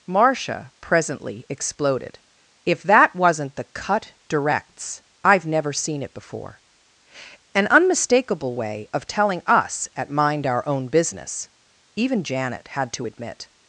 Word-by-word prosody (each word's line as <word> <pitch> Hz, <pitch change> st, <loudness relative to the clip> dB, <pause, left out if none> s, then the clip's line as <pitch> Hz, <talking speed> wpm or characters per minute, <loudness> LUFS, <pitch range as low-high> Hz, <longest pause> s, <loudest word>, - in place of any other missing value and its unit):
Marcia 210 Hz, -, +1 dB
presently 145 Hz, -, -2 dB
exploded. 140 Hz, -1 st, -3 dB, 0.5 s
"If 170 Hz, -1 st, 0 dB
that 200 Hz, +1 st, +7 dB
wasn't 160 Hz, -6 st, +1 dB
the -, -, -8 dB
'cut 205 Hz, +2 st, -4 dB, 0.2 s
directs,' 150 Hz, -1 st, -3 dB, 0.2 s
I've 190 Hz, -2 st, +6 dB
never 155 Hz, -2 st, -2 dB
seen 145 Hz, -1 st, -3 dB
it -, -, -12 dB
before!" -, -, -14 dB, 0.9 s
"An 200 Hz, +1 st, +3 dB
unmistakable 250 Hz, -, +4 dB
way 105 Hz, -3 st, -7 dB
of -, -, -4 dB
telling 205 Hz, -4 st, 0 dB
us -, -, +3 dB
at -, -, -7 dB
mind 150 Hz, 0 st, +1 dB
our 125 Hz, 0 st, -1 dB
own 135 Hz, -3 st, -2 dB
business!" 165 Hz, +5 st, -2 dB, 0.5 s
even 240 Hz, -1 st, -1 dB
Janet 130 Hz, -3 st, -5 dB
had 135 Hz, -4 st, -5 dB
to 125 Hz, -, -6 dB
admit. 110 Hz, -, -11 dB
150 Hz, 130 wpm, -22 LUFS, 135-195 Hz, 0.9 s, that